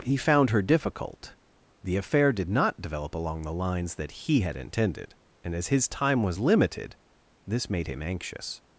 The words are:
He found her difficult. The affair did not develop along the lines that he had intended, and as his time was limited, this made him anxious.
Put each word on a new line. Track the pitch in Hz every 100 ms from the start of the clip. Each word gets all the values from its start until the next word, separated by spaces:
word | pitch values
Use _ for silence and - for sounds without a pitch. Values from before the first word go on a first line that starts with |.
He | 120 135
found | - 147 131
her | 107
difficult. | 98 156 98 - - - - - _ _ _ _
The | 92 92
affair | - 147 143
did | 107 87
not | 110 208 -
develop | 87 76 73
along | 82 82 80
the | 78
lines | 85 92 90 87
that | - 76
he | - - 147
had | 87
intended, | 65 62 - 107 76 50 - _ _
and | 87
as | 85 -
his | 139 -
time | - 139 131
was | 101 87
limited, | 127 214 101 - - - _ _ _ _ -
this | 120 -
made | 92 82
him | 65
anxious. | 78 90 - - - - _